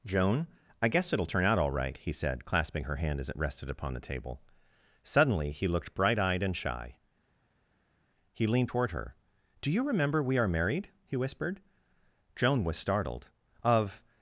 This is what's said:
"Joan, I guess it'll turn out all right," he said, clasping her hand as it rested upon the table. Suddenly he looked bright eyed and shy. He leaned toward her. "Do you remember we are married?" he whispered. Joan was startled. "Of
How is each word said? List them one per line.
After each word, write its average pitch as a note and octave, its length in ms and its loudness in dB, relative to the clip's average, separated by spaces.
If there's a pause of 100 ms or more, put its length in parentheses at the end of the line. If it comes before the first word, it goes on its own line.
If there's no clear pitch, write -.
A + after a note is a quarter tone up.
"Joan, G2 420 2 (340)
I A#2 60 2
guess E3 260 0
it'll E2+ 140 0
turn F#2 180 2
out G2+ 140 4
all D2 100 2
right," C2+ 260 -2
he - 160 -6
said, C2 340 -2
clasping E2 400 -2
her C#2+ 100 -4
hand D2 240 -2
as C2 100 -6
it - 80 -8
rested D2 320 -4
upon C#2 240 -6
the B1 60 -6
table. B1+ 420 -8 (640)
Suddenly G2+ 480 2
he F#2 160 -2
looked F2 260 0
bright G#2 240 4
eyed F#2 260 2
and F#2 120 0
shy. A#1+ 420 -6 (1400)
He A2+ 120 0
leaned A#2+ 240 2
toward B2 240 -2
her. - 240 -8 (460)
"Do C#3 100 -2
you G#3+ 120 0
remember D#3 380 0
we C3 160 0
are A#2 100 4
married?" F#2 420 0 (160)
he - 120 -6
whispered. D3 440 -4 (760)
Joan B2+ 280 2
was E2 140 0
startled. D#2 540 -2 (320)
"Of A2+ 400 2 (180)